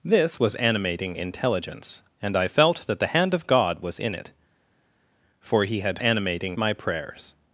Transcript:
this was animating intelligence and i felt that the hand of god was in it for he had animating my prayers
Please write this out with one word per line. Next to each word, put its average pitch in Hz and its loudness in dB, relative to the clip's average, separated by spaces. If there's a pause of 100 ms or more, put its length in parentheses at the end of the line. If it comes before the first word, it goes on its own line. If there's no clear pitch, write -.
this 170 2
was 107 2
animating 95 0
intelligence 90 -4 (220)
and 101 -2
i 92 2
felt 156 2
that 104 -2
the 98 0
hand 180 2
of 170 -6
god 95 2
was 87 -6
in 107 -4
it - -14 (1080)
for 107 2
he 104 -2
had 95 -4
animating 95 0
my 107 0
prayers - -8 (200)